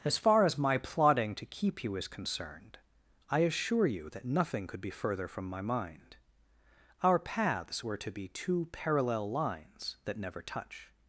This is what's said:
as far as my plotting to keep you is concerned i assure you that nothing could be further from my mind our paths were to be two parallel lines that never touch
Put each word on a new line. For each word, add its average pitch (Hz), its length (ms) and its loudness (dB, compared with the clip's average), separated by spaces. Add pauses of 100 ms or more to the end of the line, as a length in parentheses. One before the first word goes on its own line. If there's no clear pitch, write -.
as 147 140 0
far 220 280 8
as 143 120 2
my 135 220 2
plotting 127 560 4
to - 100 -10
keep - 380 -4
you 101 120 -2
is 92 120 -4
concerned 90 720 -8 (500)
i 143 100 2
assure 170 460 2
you 87 240 -2
that - 160 -12
nothing 127 400 0
could 92 160 -10
be 104 80 -4
further 95 380 -2
from 95 200 -6
my 92 140 -6
mind 98 540 -6 (880)
our 180 160 6
paths 123 640 -2
were 107 140 -2
to - 120 -6
be 95 200 -8
two 175 420 -2
parallel 120 580 0
lines 113 760 -6
that 104 120 -4
never 92 240 -6
touch - 520 -10 (140)